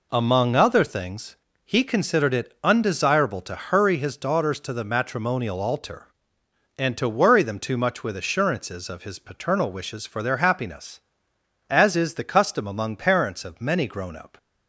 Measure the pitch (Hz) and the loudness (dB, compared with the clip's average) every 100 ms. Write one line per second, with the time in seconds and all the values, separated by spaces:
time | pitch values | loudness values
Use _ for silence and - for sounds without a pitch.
0 | _ 120 117 127 123 123 226 226 160 101 | _ 0 4 4 4 4 4 4 0 -2
1 | 90 104 - - _ _ _ 226 262 220 | -6 -8 -12 -18 _ _ _ 0 2 0
2 | - 165 143 123 - _ 165 226 214 165 | 0 2 2 0 -4 _ 4 4 4 2
3 | 143 151 131 98 - 95 - 185 208 165 | 4 4 2 -2 -8 -10 0 2 4 2
4 | 143 - 135 160 156 139 - 120 104 120 | -2 -4 -2 0 0 -4 -6 -6 -2 -2
5 | 127 120 113 127 117 90 104 143 - - | -2 -4 -2 -2 -2 -2 -2 -4 -8 -14
6 | - _ _ _ _ _ _ - 135 117 | -18 _ _ _ _ _ _ -4 -4 -2
7 | 123 110 190 240 120 101 - 127 123 - | -4 4 6 6 4 -4 -4 0 0 -2
8 | 117 95 - - 196 120 - 90 - 87 | -6 -6 -4 0 0 -2 -6 -10 -10 -10
9 | 104 92 - - - 196 120 92 - 107 | -10 -12 -16 -10 -2 0 0 -4 -10 -10
10 | - 110 113 131 180 180 107 - - - | -8 -6 -2 0 0 0 -6 -10 -16 -20
11 | _ _ _ _ _ _ _ 139 202 165 | _ _ _ _ _ _ _ 4 4 4
12 | 165 - - 190 202 - 104 101 110 107 | -2 -4 2 2 2 -2 -6 -4 -4 -2
13 | 185 190 113 90 92 82 123 175 123 101 | 2 2 0 -4 -12 -8 -4 -2 -2 -4
14 | 92 80 - - _ _ | -8 -10 -16 -20 _ _